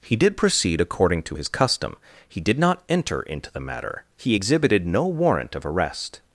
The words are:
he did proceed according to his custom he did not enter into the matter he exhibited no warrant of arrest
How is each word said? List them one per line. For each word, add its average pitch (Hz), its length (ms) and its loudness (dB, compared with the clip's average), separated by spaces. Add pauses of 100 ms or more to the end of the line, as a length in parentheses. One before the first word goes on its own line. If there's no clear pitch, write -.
he - 140 0
did 190 220 2
proceed 87 440 2
according 87 420 2
to 78 140 -10
his 76 140 -8
custom - 480 -2 (300)
he - 140 -8
did 107 180 2
not 175 300 2
enter 156 340 0
into - 280 -10
the - 80 -10
matter 64 440 -10 (120)
he 117 200 0
exhibited 104 540 2
no 98 200 2
warrant 156 480 0
of 76 100 -8
arrest 78 560 -4 (160)